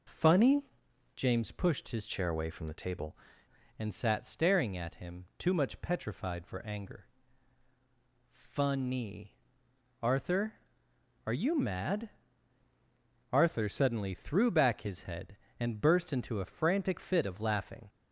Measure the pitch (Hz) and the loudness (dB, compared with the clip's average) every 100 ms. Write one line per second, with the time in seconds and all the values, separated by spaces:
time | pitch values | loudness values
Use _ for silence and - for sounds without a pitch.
0 | - - 160 180 247 285 - _ _ _ | -20 4 6 8 6 4 0 _ _ _
1 | _ - 131 120 110 - 180 147 - 113 | _ -2 2 2 0 0 0 0 -2 -4
2 | - - 87 80 80 - 80 76 92 85 | -4 -2 0 0 -2 -4 -6 -4 -6 -4
3 | 78 - - - _ _ _ - 107 - | -6 -8 -20 -20 _ _ _ -6 -6 0
4 | 117 107 - - 165 196 117 90 85 - | 0 0 -2 0 2 2 0 -2 -6 -8
5 | 87 90 90 _ 175 185 131 - - 175 | -10 -10 -14 _ 0 2 0 -2 -4 -4
6 | - - 95 87 87 - 110 104 98 - | -4 -6 -4 -4 -6 -10 -6 -8 -8 -12
7 | - _ _ _ _ _ _ _ _ _ | -18 _ _ _ _ _ _ _ _ _
8 | _ _ _ _ - - 143 139 127 127 | _ _ _ _ -8 -2 0 0 -2 -4
9 | 110 95 98 _ _ _ _ _ _ _ | -6 -10 -14 _ _ _ _ _ _ _
10 | 117 135 - 185 220 - _ _ _ _ | 0 0 0 -2 -2 -8 _ _ _ _
11 | _ _ - 127 240 330 120 92 107 208 | _ _ -4 0 0 2 0 0 -2 -2
12 | 220 _ _ _ _ _ _ _ _ _ | -6 _ _ _ _ _ _ _ _ _
13 | _ _ _ 131 165 - 104 - 135 117 | _ _ _ 2 2 2 -2 2 0 0
14 | 98 92 - 160 240 160 131 110 107 87 | -4 -6 -2 2 2 4 2 0 -6 -8
15 | - 87 - - _ _ 120 107 147 175 | -8 -8 -8 -18 _ _ -4 2 4 2
16 | - 127 - 107 92 - 160 196 190 175 | 2 -4 -2 -4 -4 -2 0 0 -2 -6
17 | - 185 110 95 110 104 - - 101 _ | 0 0 0 -2 -2 -2 -4 -16 -16 _
18 | _ | _